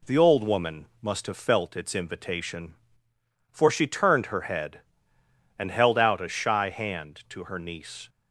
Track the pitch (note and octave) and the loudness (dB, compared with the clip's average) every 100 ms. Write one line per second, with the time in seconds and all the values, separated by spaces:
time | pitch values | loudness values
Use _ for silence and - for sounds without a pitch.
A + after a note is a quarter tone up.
0 | - C#3 E3+ C#3+ G#2+ G2 E2 D#2 D#2 _ | 0 6 6 6 4 0 -2 -8 -18 _
1 | G#2 G2 - F#2+ - A2 F2 F2+ F2 G2+ | -6 -4 -6 -6 0 2 0 -8 -6 -6
2 | F2 - - F2 - E2+ E2 - _ _ | -6 -10 -8 -8 -8 -10 -14 -18 _ _
3 | _ _ _ _ _ - D#3 - D#3 - | _ _ _ _ _ 2 2 4 -2 2
4 | G3 D3 - F#2+ - F2 D2+ - _ _ | 4 4 2 -6 -4 -6 -6 -12 _ _
5 | _ _ _ _ _ - F2+ F2 A#2+ A#2 | _ _ _ _ _ -10 -6 2 4 6
6 | A2+ F#2 F2 - A#2+ G#2+ G2 G2 G#2+ F2 | 4 2 -4 -4 0 0 0 -4 -6 -6
7 | D2+ C#2+ _ F#2+ F2 F#2 E2+ E2 - - | -10 -18 _ -14 -10 -10 -8 -12 -14 -18
8 | - _ _ | -18 _ _